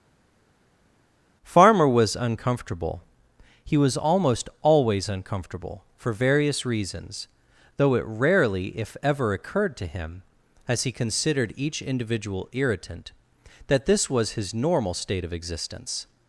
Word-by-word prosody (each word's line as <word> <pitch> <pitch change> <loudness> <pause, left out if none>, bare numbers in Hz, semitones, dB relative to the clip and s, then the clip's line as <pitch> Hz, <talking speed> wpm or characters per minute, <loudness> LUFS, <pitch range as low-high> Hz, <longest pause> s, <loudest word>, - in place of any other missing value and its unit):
Farmer 180 -3 +8
was 115 -6 +3
uncomfortable. 115 -8 -4 0.6
He 155 - 0
was 140 -4 +3
almost 150 - +1
always 120 - +4
uncomfortable, 95 -1 -9
for 120 - -4
various 135 +5 +1
reasons; 100 -5 -6 0.5
though 140 -2 +4
it 115 - +1
rarely 110 - +1
if 110 -3 -8
ever 140 -7 0
occurred 200 - -3
to 95 - -7
him, 85 +2 -11 0.4
as 120 -4 +1
he 130 - -3
considered 125 +3 -1
each 150 +3 -4
individual 115 -7 -5
irritant, 125 -6 -4 0.5
that 140 -2 +2
this 200 -3 +3
was 115 -5 0
his 105 -3 -6
normal 145 - 0
state 95 -1 -4
of 85 - -9
existence. 85 -2 -7
115 Hz, 120 wpm, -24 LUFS, 95-140 Hz, 0.6 s, Farmer